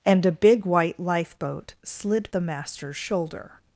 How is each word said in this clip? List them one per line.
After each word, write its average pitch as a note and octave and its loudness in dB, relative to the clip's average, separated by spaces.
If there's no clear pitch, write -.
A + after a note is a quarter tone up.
and F#3 6
a F#3 6
big G#3 6
white F3 2
lifeboat E3+ -6
slid G#3+ -4
the F#3+ -2
Master's D3 -8
shoulder. - -6